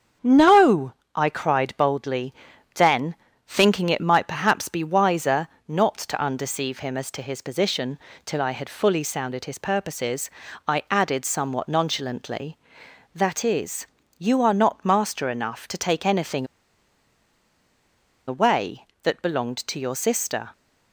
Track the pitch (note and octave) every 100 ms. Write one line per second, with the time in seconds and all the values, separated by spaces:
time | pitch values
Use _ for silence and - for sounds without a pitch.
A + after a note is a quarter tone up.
0 | _ _ A#3+ C4+ D#4+ G4+ F4 F3 C3 _
1 | _ - D3+ - D#3+ C3+ C3 - C#3+ C#3
2 | C#3 C3 B2+ - - _ _ - E3+ C3
3 | D3+ - _ _ _ - G3+ G3 F3 -
4 | E3+ E3+ - D3+ G3 - - E3+ D#3 F#3+
5 | G3 E3+ C#3+ C#3 E3 _ - D#3 A3 -
6 | - - C#3+ C3 C#3 - C3 C3 C3+ C3
7 | C#3 - B2+ C3 - C3 G3 - B2+ C#3+
8 | - - - D3+ C3 B2 C#3 - G#3 E3+
9 | D3 C#3+ C3 B2+ - C3 - G3 F3 -
10 | A#2+ C3 - - - - - D3+ - G3+
11 | F3+ C3 - - C3+ B2+ - D#3+ E3 -
12 | C3 A#2+ - A#2 D3 - _ - - -
13 | _ E3 F#3+ - A#3 E3 E2+ - - _
14 | _ _ F3+ C4 A#3 G3+ A3 - F#3+ G3
15 | G#3 - C3+ A#2+ A2+ - - - F3+ D#3+
16 | F#3+ G3 D#3 C#3+ C3 _ _ _ _ _
17 | _ _ _ _ _ _ _ _ _ _
18 | _ _ - C3 A#3 D3+ F#2+ B2+ _ _
19 | - - F3 D3 A#2+ B2 - D3 B2+ C3
20 | A3+ A#3 - - A2+ _ _ _ _